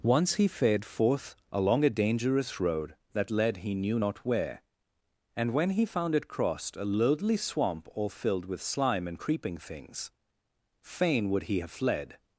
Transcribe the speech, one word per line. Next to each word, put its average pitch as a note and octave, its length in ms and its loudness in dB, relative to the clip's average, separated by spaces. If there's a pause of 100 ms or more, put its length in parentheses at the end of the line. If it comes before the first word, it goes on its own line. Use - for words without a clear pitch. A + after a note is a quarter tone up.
"Once C#3 320 4
he G#3 120 4
fared G#2+ 360 2
forth - 520 0 (160)
along G2+ 320 4
a D3 60 4
dangerous A#2 680 0
road D#2+ 360 0 (180)
that G#2 160 -2
led G#2+ 280 2
he G2 180 -4
knew G2+ 240 0
not G2+ 280 -2
where, F2+ 380 -2 (720)
and, A#2 180 0
when E3 180 2
he G#3 140 2
found E3+ 300 -2
it - 140 0
crossed - 480 -2
a G2 80 -6
loathly C#3+ 520 2
swamp F2+ 600 -2
all G#2 120 -2
filled F#2+ 360 -2
with F#2 180 -6
slime G#2+ 460 -2
and E2+ 100 -8
creeping G#2 400 -4
things, - 560 -12 (680)
fain B2+ 480 0
would G2 140 0
he G2 160 0
have E2 120 -6
fled. F#2 480 -4 (200)